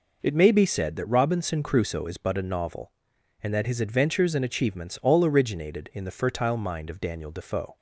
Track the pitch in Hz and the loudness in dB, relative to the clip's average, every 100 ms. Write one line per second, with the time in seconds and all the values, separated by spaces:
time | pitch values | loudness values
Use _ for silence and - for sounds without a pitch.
0 | _ _ 143 151 196 208 190 - 78 78 | _ _ -2 6 6 6 4 2 -2 -4
1 | 90 120 143 175 - 156 139 131 104 78 | 0 2 2 0 -2 -4 2 2 2 -2
2 | 80 90 95 95 92 90 85 - - _ | -6 -4 -4 -2 -2 -4 -4 -8 -16 _
3 | _ _ _ _ 107 104 110 120 107 120 | _ _ _ _ -4 -2 -2 -2 0 2
4 | 151 - 175 151 123 - 120 90 85 - | 0 2 0 0 -2 0 -2 -2 -10 -2
5 | 127 165 170 143 123 92 76 80 - 104 | 4 4 6 4 2 -2 -6 -8 -10 -8
6 | 92 - 127 - 117 117 98 82 78 85 | -8 -2 -4 0 -2 -2 -4 -6 -8 -6
7 | 87 82 76 85 - 85 - - | -6 -6 -10 -12 -6 -6 -6 -14